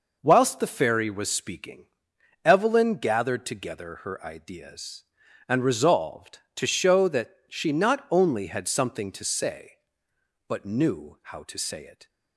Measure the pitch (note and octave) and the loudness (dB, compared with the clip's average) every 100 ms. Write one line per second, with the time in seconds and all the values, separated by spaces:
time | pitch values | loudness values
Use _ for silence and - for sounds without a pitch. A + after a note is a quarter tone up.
0 | _ _ C#3 G3 C4 - - - B2+ A2+ | _ _ 6 8 6 0 -6 0 2 2
1 | A2 G2 G2+ - - E2 - - - _ | -2 -4 -4 -4 -6 -12 -14 -18 -20 _
2 | _ _ _ _ D#3 F#3+ A3 A3+ A#3 F3 | _ _ _ _ 4 6 6 4 2 0
3 | A2+ A2 A#2+ B2 - G#2+ F2+ D#2+ F2 E2 | 0 0 0 -4 -6 -10 -10 -10 -12 -10
4 | G2 F#2+ D#2+ D#2+ E2 F2 D2 C#2+ - - | -10 -10 -12 -14 -16 -16 -16 -16 -16 -16
5 | _ _ _ _ - B2+ B2+ A#2 D3+ C3+ | _ _ _ _ -2 0 2 2 4 4
6 | D#2 - - - _ - B2+ - F#3 F#3 | 0 -10 -20 -20 _ -6 -4 0 4 4
7 | F#3+ C#3 A2 _ _ - E3 D3 G#3+ C4+ | 4 0 -4 _ _ -6 -2 0 0 0
8 | - F3 F3+ A2+ F#2 G2+ F2+ - A#2+ - | 0 2 4 2 -4 -8 -4 -2 -2 -2
9 | G2 - G#2+ - C#3+ - - _ _ _ | -8 -8 -6 -4 -4 -6 -20 _ _ _
10 | _ _ _ _ _ A2 G2 A2+ D#3 E2 | _ _ _ _ _ -8 -4 0 0 -2
11 | D2 - - D#2+ D2 - - D#2+ C#2 D#2 | -10 -20 -16 -16 -14 -10 -10 -10 -16 -20
12 | - _ _ | -20 _ _